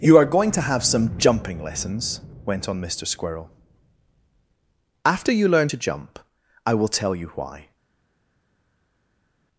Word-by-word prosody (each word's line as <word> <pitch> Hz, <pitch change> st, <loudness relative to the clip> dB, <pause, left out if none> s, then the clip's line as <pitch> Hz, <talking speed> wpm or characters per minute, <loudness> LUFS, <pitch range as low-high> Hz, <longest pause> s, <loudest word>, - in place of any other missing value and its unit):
"You 160 Hz, +1 st, +11 dB
are 150 Hz, -, +8 dB
going 185 Hz, +8 st, +2 dB
to 175 Hz, -, +2 dB
have 130 Hz, -5 st, -1 dB
some 120 Hz, -2 st, +3 dB
jumping 100 Hz, -8 st, +2 dB
lessons," 80 Hz, -, -5 dB, 0.2 s
went 100 Hz, -1 st, -4 dB
on 95 Hz, -2 st, -5 dB
Mister 85 Hz, -1 st, -6 dB
Squirrel. 80 Hz, -1 st, -5 dB, 1.5 s
"After 185 Hz, -, +2 dB
you 210 Hz, -4 st, +3 dB
learn 160 Hz, -5 st, +4 dB
to 145 Hz, -, -4 dB
jump, -, -, -7 dB, 0.4 s
I 115 Hz, 0 st, +2 dB
will 110 Hz, 0 st, 0 dB
tell 95 Hz, -3 st, 0 dB
you 85 Hz, -2 st, -11 dB
why." -, -, -11 dB
115 Hz, 140 wpm, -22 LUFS, 90-150 Hz, 1.5 s, You